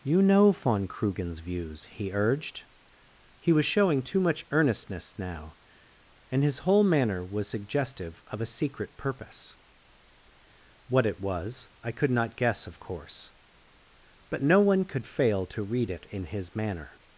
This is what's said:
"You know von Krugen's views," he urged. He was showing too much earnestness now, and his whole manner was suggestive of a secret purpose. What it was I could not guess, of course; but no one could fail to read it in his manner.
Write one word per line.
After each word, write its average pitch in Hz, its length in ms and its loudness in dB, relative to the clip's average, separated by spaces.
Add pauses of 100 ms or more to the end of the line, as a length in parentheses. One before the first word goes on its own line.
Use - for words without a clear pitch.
"You 165 200 4
know 196 280 8
von 104 360 0
Krugen's 87 540 -2
views," 82 440 -6
he 98 260 -6
urged. 110 520 0 (760)
He - 120 2
was 151 140 4
showing 175 360 2
too 156 180 -2
much 175 300 0
earnestness 123 720 0
now, 85 380 -8 (720)
and 131 100 2
his 143 180 0
whole 202 240 4
manner 127 400 2
was 101 240 -4
suggestive 101 840 -6
of 107 120 -8
a 113 60 -2
secret - 500 -6
purpose. - 600 -8 (1300)
What 123 200 4
it 95 140 -2
was 95 480 -4 (140)
I 120 80 -4
could 135 200 0
not 117 260 0
guess, 117 280 0
of 85 140 -14
course; - 540 -12 (1000)
but 139 100 -6
no 165 200 6
one 196 240 4
could 131 200 -6
fail 104 420 0
to - 180 -6
read 113 260 -2
it 87 200 -8
in 95 160 -6
his 92 280 -8
manner. 101 460 -6 (160)